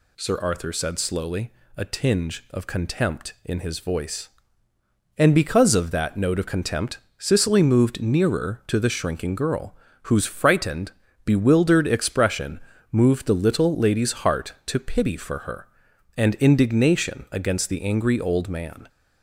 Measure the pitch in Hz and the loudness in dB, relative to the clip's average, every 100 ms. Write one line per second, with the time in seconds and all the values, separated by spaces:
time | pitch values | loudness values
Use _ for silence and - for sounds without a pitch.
0 | _ _ - 95 90 85 82 - 82 87 | _ _ -6 -2 -2 -4 -6 -6 -6 -6
1 | - 87 82 90 117 _ _ - 101 - | -6 -4 -4 -6 -8 _ _ -10 -10 -4
2 | 135 95 82 - _ - - 95 85 - | 0 0 -2 -8 _ -12 -6 -6 -6 -2
3 | 110 76 - - - 90 87 80 - 87 | -4 -4 -12 -14 -8 -6 -6 -8 -4 -4
4 | 73 - - _ _ _ _ _ _ _ | -4 -10 -12 _ _ _ _ _ _ _
5 | _ - 156 151 156 226 247 107 85 82 | _ 2 4 4 4 4 4 4 0 -4
6 | 80 - 92 92 95 98 87 78 110 - | -4 -2 -2 -2 -2 -4 -4 -4 -6 -8
7 | _ _ - 202 220 208 147 123 117 - | _ _ 2 2 4 4 6 6 4 0
8 | 113 147 185 87 78 117 - 113 117 - | -2 2 2 0 -4 -8 -2 0 0 -2
9 | 87 80 90 98 151 147 - - _ _ | -6 -4 -6 -4 -4 -4 -8 -20 _ _
10 | - 110 - - 143 - - 78 98 _ | 0 0 0 2 2 2 -2 -8 -10 _
11 | _ _ - 101 110 160 170 165 151 117 | _ _ 0 2 4 4 6 2 2 -2
12 | - - 110 - 71 76 - _ _ 110 | -2 0 0 0 -10 -12 -18 _ _ 4
13 | 123 135 - 92 104 - 165 143 110 107 | 4 4 0 2 2 2 -2 2 0 0
14 | 120 - 98 69 - - - 127 - - | -2 -2 -2 -2 -8 -16 -6 -6 -2 -2
15 | 180 80 - 71 - - - _ _ _ | -2 -4 -8 -10 -8 -12 -16 _ _ _
16 | _ - 110 110 139 139 123 113 135 175 | _ 0 0 4 4 6 4 4 2 2
17 | - - - 104 95 92 - 95 101 107 | -2 -10 -8 -6 -2 -2 -4 -4 -2 0
18 | 117 120 90 90 92 85 80 - - _ | 0 0 0 -2 -2 -8 -8 -14 -20 _
19 | _ _ | _ _